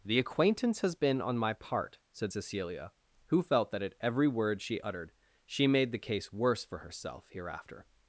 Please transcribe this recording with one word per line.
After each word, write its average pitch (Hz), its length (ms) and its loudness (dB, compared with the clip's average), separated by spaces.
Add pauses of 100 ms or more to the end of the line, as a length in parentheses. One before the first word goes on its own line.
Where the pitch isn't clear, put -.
"The 110 160 2
acquaintance 214 640 2
has 180 140 0
been 135 260 2
on 120 160 0
my 110 160 0
part," - 460 -4 (140)
said 101 200 -4
Cecilia, 90 600 -6 (360)
who 175 140 4
felt 120 300 2
that 98 100 -2
at 98 180 -4
every 123 280 2
word 107 340 2
she 107 180 -4
uttered 90 340 -8 (320)
she 139 240 2
made 135 240 4
the 117 120 -6
case 104 280 -4
worse 113 320 0
for 87 140 -12
herself - 520 -12
hereafter. 87 560 -12 (220)